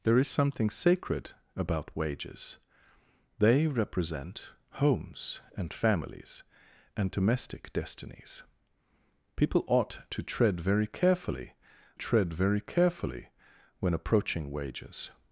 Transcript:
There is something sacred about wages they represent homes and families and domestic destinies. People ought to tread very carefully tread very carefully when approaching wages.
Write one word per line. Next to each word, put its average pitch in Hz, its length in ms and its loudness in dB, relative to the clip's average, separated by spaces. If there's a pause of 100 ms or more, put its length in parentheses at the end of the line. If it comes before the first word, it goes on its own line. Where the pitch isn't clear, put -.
There 117 140 6
is 135 100 4
something 139 420 0
sacred - 640 0 (240)
about 80 400 -2
wages - 600 -6 (840)
they 123 240 6
represent 90 880 -4 (200)
homes - 640 0 (180)
and 87 160 -4
families - 680 -2 (520)
and 95 140 0
domestic - 640 -2
destinies. - 680 -6 (920)
People 151 300 2
ought - 360 2 (100)
to - 100 -4
tread 92 400 2
very 101 240 2
carefully 82 680 -2 (400)
tread 95 420 0
very 98 240 2
carefully 101 720 -2 (500)
when 87 160 2
approaching 82 560 0
wages. - 580 -8 (220)